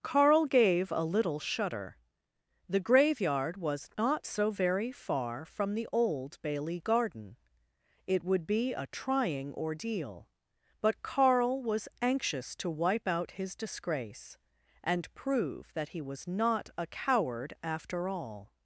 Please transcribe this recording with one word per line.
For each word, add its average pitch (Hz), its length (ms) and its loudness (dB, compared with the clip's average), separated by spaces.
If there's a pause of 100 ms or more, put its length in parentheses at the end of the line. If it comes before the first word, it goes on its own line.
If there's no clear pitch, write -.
Carl 294 420 6
gave 196 460 4
a - 120 0
little 165 360 0
shudder. 117 580 -4 (680)
The 190 120 0
graveyard 190 760 4
was 151 400 -2
not 254 280 0
so 208 240 0
very 202 420 0
far 131 540 -4
from 202 280 -4
the 220 180 -2
old 156 500 0
Bailey 151 380 -2
garden. 160 580 -2 (720)
It 180 160 2
would 175 240 0
be 233 260 2
a 135 140 -6
trying 170 680 -2
ordeal, 156 760 -6 (520)
but 220 220 2
Carl 262 580 4
was 220 260 -2 (140)
anxious 247 540 -2
to - 140 -4
wipe 170 380 0
out 175 240 -2
his 190 240 -8
disgrace - 800 -6 (460)
and 175 300 -2
prove 180 600 -2
that 151 140 -4
he 170 120 -8
was 139 260 -8
not 220 500 -2
a 170 100 -4
coward 143 720 -2
after 175 480 -4
all. 113 420 -8 (140)